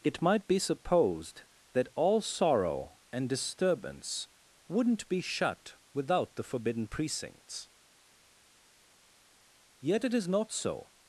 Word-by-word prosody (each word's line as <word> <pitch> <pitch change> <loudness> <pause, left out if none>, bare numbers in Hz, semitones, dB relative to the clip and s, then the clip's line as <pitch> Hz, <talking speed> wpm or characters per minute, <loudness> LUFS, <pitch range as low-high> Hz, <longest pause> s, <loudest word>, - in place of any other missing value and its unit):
"It 150 +2 0
might 195 +5 +4
be 185 +1 +4
supposed 155 - +1 0.3
that 125 0 +2
all 215 +5 +5
sorrow - - +1
and 125 +1 -3
disturbance 135 - -1 0.4
wouldn't 235 +4 +2
be 185 -1 0
shut - - -2 0.2
without 145 +6 0
the - - -5
Forbidden 115 -3 -3
Precincts. 155 +8 -5 2.1
Yet 230 - +1
it 255 -2 +1
is 230 -7 +1
not 210 +4 +1
so. - - -3
175 Hz, 115 wpm, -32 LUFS, 130-210 Hz, 2.1 s, all